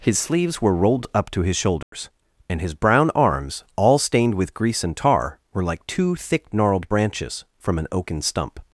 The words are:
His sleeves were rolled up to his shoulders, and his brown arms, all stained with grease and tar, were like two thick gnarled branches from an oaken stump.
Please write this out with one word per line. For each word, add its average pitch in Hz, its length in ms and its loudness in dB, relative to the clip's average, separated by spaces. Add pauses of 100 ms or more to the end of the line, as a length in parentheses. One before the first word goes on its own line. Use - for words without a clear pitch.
His 110 160 0
sleeves 170 420 -2
were 104 140 2
rolled 107 400 2
up 104 160 0
to 95 140 -2
his 90 120 0
shoulders, - 540 -4 (400)
and 87 100 -2
his 82 140 -6
brown 120 380 4
arms, 73 540 0 (100)
all 120 240 4
stained 120 340 2
with 92 220 -2
grease 110 280 -2
and 82 140 -4
tar, 95 400 0 (160)
were 95 100 -2
like 85 220 -4
two 180 300 -2
thick - 360 -6
gnarled 101 380 0
branches 104 580 -2 (140)
from 85 200 -2
an 80 120 -4
oaken 87 300 -4
stump. - 400 -6 (160)